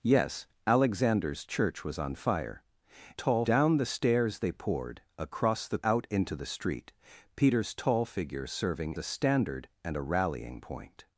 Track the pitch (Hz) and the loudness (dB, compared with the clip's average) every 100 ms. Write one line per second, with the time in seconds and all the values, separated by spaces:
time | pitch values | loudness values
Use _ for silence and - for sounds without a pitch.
0 | 110 127 69 - - _ - 120 131 92 | 6 4 4 -6 -14 _ 2 4 4 4
1 | 123 107 78 71 - - 104 - 80 71 | 2 2 0 -6 -6 0 0 0 -6 -4
2 | 71 69 - 90 57 52 _ _ _ - | -4 -2 0 0 -2 -10 _ _ _ -20
3 | - - - 117 117 120 151 156 120 - | -18 -4 0 2 4 4 4 4 0 0
4 | 123 120 117 - 95 - - 76 62 58 | 2 4 2 0 -4 -2 -2 -2 -4 -12
5 | _ - 78 - 113 110 - 107 107 117 | _ -10 -10 0 0 0 -4 -2 0 0
6 | - 101 92 76 69 - 92 64 - _ | 0 -2 0 -4 -6 -4 -2 -4 -8 _
7 | - - _ - 139 117 104 - - 117 | -20 -20 _ 2 2 2 -2 -4 0 0
8 | 117 - 76 67 65 - 98 78 80 80 | 0 -4 -4 -6 -6 -4 -2 -2 -4 -6
9 | - - 135 135 113 65 - _ 85 73 | -8 -2 2 2 0 -4 -10 _ -6 -4
10 | 69 90 92 65 58 62 - 65 - - | 0 0 0 -2 -8 -12 -10 -12 -12 -20
11 | - | -20